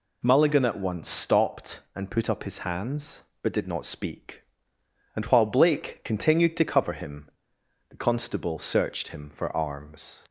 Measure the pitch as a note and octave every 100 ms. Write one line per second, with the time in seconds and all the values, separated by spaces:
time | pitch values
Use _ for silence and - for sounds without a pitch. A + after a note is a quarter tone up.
0 | _ _ B2 C#3 D3+ C#3+ B2+ G2+ F#2+ F2+
1 | - - - G#2+ A2 - - - _ G2
2 | G2 - A2+ G#2+ G2+ - F2+ F2 A2 D3
3 | - - _ _ A2+ G#2+ F#2+ E2+ - -
4 | F2+ - - - _ _ _ _ _ _
5 | _ - - B2 G#2+ B2+ E3+ D3 - -
6 | - G#2+ - D#3+ E3+ - D#3+ C3+ - D#2+
7 | D2+ D2 - _ _ _ _ _ _ -
8 | - A#2 - F#2+ E2+ D#2+ - G#2+ F2 -
9 | - D2+ D2 - E2 D#2+ D2+ C#2+ D2 D2+
10 | - - -